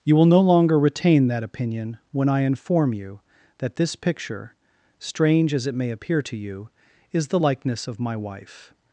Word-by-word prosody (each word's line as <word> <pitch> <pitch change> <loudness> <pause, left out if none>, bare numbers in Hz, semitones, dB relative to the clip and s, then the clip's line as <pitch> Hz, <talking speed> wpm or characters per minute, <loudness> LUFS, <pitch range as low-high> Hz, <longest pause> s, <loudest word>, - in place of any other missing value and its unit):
You 155 +1 +4
will 160 +1 +7
no 175 +2 +8
longer 170 -4 +5
retain 145 -1 +4
that 120 -2 -3
opinion 115 -2 -7
when 140 -2 0
I 135 0 +1
inform 135 +1 0
you 100 -1 -12 0.4
that 130 - -6
this 170 -1 -1
picture, 175 -5 -6 0.4
strange 160 0 +1
as 140 -2 -2
it 140 - -4
may 125 -1 -3
appear 150 +9 -3
to 120 - -10
you, 105 0 -11 0.4
is 165 -4 -1
the 185 - 0
likeness 135 -7 -1
of 125 -4 -10
my 120 -1 -4
wife." 100 -3 -13
135 Hz, 180 wpm, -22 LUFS, 115-160 Hz, 0.4 s, no